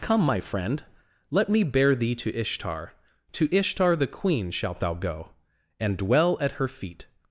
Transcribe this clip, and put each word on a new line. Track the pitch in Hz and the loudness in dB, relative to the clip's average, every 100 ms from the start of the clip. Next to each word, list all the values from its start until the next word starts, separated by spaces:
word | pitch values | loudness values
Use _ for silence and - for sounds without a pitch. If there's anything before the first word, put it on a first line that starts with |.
Come, | - 220 | 2 2
my | 151 104 | 4 0
friend, | - 98 92 147 - - _ _ _ | -2 -4 -2 -4 -6 -20 _ _ _
let | 165 220 | -2 2
me | 220 | 2
bear | 170 131 139 | 2 4 4
thee | 127 120 | 4 0
to | 120 110 | 0 -2
Ishtar, | 110 110 - 92 80 82 _ _ _ _ | -2 -4 -4 -6 -6 -10 _ _ _ _
To | - 151 | 0 2
Ishtar, | 196 190 - 180 | 2 0 0 2
the | 165 139 | 2 0
queen, | - 196 139 90 | 0 0 0 -2
shalt | - 95 87 | -4 -4 -2
thou | 90 | -2
go, | 85 90 80 80 - _ _ _ _ | -2 -4 -4 -10 -18 _ _ _ _
and | 104 92 | -2 0
dwell | 98 131 175 175 | 2 4 4 2
at | 139 | -2
her | - 131 | -2 -6
feet. | - 90 82 - _ _ | -4 -10 -10 -20 _ _